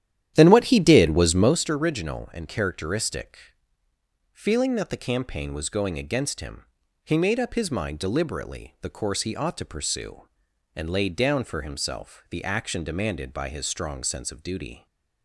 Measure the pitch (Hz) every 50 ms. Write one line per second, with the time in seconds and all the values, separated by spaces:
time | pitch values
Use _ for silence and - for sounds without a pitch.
0 | _ _ _ _ _ _ _ - 160 175 208 240 233 - 262 220 160 175 160 117
1 | 85 78 80 82 87 80 82 92 101 123 170 170 - - 156 139 156 170 151 104
2 | 82 76 - - 113 - - 85 80 - - 117 104 92 - - - 78 95 113
3 | - - - - - _ _ - - - _ _ _ _ _ _ _ _ _ _
4 | _ _ _ _ _ _ _ - - 202 220 240 254 269 247 226 175 - - -
5 | - - 123 123 131 - - 80 71 71 71 73 76 - - 104 101 98 85 71
6 | 71 71 - 123 143 - - - 87 60 55 - _ _ _ _ _ _ _ _
7 | _ - 165 160 175 196 233 262 247 233 - 233 226 170 135 95 76 71 76 76
8 | 95 95 110 156 175 135 101 73 53 50 65 60 55 - _ _ - 90 - -
9 | 110 101 98 - - 113 107 95 143 170 - - - - - 71 - - - 67
10 | 53 52 - - - _ _ _ _ _ _ _ _ _ _ - 80 80 90 98
11 | 101 98 85 - 123 139 147 135 113 - - 80 71 78 69 67 - 76 65 50
12 | - - - - _ _ - 90 - 95 98 113 - - - 92 80 76 78 90
13 | 107 110 92 69 67 65 - 69 69 67 71 73 64 - - - 90 76 71 65
14 | - - - 67 60 - - 67 _ 87 92 90 71 58 60 - _ _ _ _
15 | _ _ _ _